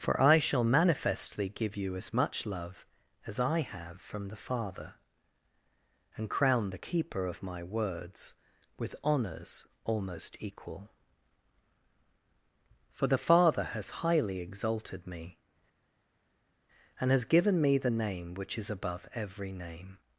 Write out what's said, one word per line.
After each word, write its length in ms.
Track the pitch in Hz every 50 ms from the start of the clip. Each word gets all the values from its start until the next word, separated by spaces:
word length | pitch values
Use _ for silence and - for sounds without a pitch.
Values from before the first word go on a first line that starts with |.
For 180 | - - 131 -
I 200 | 131 143 156 160
shall 240 | - - - 131 117
manifestly 840 | 113 123 151 175 185 147 - - 107 95 - - - - - 101
give 300 | 95 - - 110 104 95
you 180 | 101 95 95 92
as 160 | 92 - -
much 360 | - 120 143 - - - -
love 400 | 110 98 90 85 87 92 - - _ _ _ _ _ _ _ -
as 120 | - 101 120
I 220 | 123 135 160 170
have 400 | 135 - - 90 82 85 87 101
from 300 | - - - 104 101 98
the 60 | 107 -
Father; 560 | - - 127 120 110 98 92 - 80 - - _ _ _ _ _ _ _ _ _ _ _ _ _ _ _ _ _ _ _ _ _ _ _ _
and 140 | - 110 104
crown 400 | - - 143 135 127 120 107 98
the 80 | 92
keeper 500 | 90 - - - 170 151 - - 98 92
of 160 | 90 85 -
My 220 | 98 95 90 87 85
words 720 | 90 101 113 110 98 87 85 90 92 - - - - - _ _ _ _ _ _ _ _ -
with 160 | 117 - - -
honours 640 | - 151 151 139 113 92 82 85 85 - - - - _ _ _
almost 540 | _ - 113 107 98 95 87 82 - - - -
equal. 500 | - 98 - - - - 80 87 101 107 _ _ _ _ _ _ _ _ _ _ _ _ _ _ _ _ _ _ _ _ _ _ _ _ _ _ _ _ _ _ _ _ _ _ _ _ - _ _ _
For 160 | _ - 139 123
the 100 | 135 123
Father 460 | - - 170 175 180 165 - - 90
has 260 | - - 113 98 - - - -
highly 320 | 165 170 160 120 101 95 92
exalted 680 | 87 90 98 98 - 110 113 110 - - - 90 -
Me, 360 | 92 90 85 82 87 - _ _ _ _ _ _ _ _ _ _ _ _ _ _ _ _ _ _ _ _ _ _ _ _ _ _ _ _ - - _ _ -
and 120 | 131 131
has 140 | 135 131 120
given 360 | - - 170 175 208 185 170
Me 160 | 151 139 139
the 140 | 135 131 123
Name 440 | 113 113 113 104 95 90 87 87
which 240 | 90 92 98 - -
is 140 | 117 104 -
above 380 | 107 92 - 92 90 90 - - -
every 360 | 120 107 95 90 98 101 95
name. 480 | 95 92 87 85 82 82 90 95 95 - _ _ _